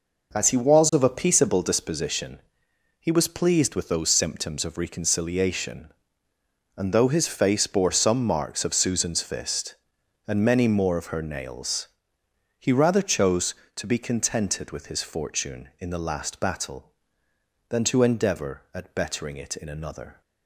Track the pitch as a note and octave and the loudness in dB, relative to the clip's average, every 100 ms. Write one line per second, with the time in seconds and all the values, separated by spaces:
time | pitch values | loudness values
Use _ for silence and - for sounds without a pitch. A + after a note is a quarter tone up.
0 | _ _ _ G#2+ - B2+ B2 D3+ D#3 D3+ | _ _ _ 0 2 2 6 6 6 4
1 | B2+ - F3+ - A#2 F#2+ E2+ - - D2+ | 2 2 2 4 4 2 0 -2 -4 -6
2 | D2+ - C2+ B1+ _ _ _ _ _ _ | -4 -6 -8 -14 _ _ _ _ _ _
3 | - E3 D#3+ - F3 F3 C3+ F#2+ - E2 | 0 2 0 0 2 4 2 -2 -2 -2
4 | D#2+ - E2+ - - D2 E2+ E2 F2 - | 2 0 0 -4 -8 -6 -6 -6 -6 -4
5 | E2 - E2+ F2+ F#2+ F2 - C#2 D2+ _ | -2 -2 -2 0 0 0 -8 -10 -18 _
6 | _ _ _ _ _ _ _ - F#2+ A2 | _ _ _ _ _ _ _ -6 2 4
7 | B2+ E3 D#3 - G2 G#2 - G2+ F2+ - | 4 2 0 2 2 4 0 2 2 4
8 | A2 B2 A#2 D#2+ C#2 - E2 - F#2 F#2 | 2 2 2 0 -2 -4 -4 0 0 0
9 | F2 E2 - B1 - - - - _ _ | -2 -4 -4 -8 -6 -6 -8 -16 _ _
10 | _ _ - G#2 A2 B2 A#2+ G#2 F#2+ E2+ | _ _ -4 0 2 4 4 4 2 0
11 | - E2 D#2+ C#2+ B1+ B1 - - - _ | -4 -6 -6 -8 -10 -10 -6 -8 -8 _
12 | _ _ _ _ _ _ - B2+ D#3+ G3 | _ _ _ _ _ _ 0 4 4 4
13 | F#3+ - F#2+ F2+ - - _ - G2+ A#2+ | 0 2 4 2 -2 -8 _ -14 -4 -4
14 | - A#2+ - A#2 G2+ - - D2 - - | -2 -2 0 -2 -2 -4 -8 -12 -8 -8
15 | - E2+ D2 - - B1+ C#2 _ F2+ F2 | -6 -8 -6 -6 -8 -12 -18 _ -8 -6
16 | E2 D2 - - F#2+ F2+ - C#2 _ _ | -6 -6 -8 -4 -4 -4 -10 -10 _ _
17 | _ _ _ _ _ _ _ A#2 A2 B2+ | _ _ _ _ _ _ _ -2 2 4
18 | A#2+ A2+ G#2+ E2+ C#2 C2 _ F2+ F2 - | 4 4 0 0 -6 -10 _ -14 -8 -6
19 | E2+ - D2+ C#2 D2 - D#2 D2+ D2+ C#2 | -4 -6 -10 -12 -12 -12 -10 -10 -10 -10
20 | - - _ _ | -16 -20 _ _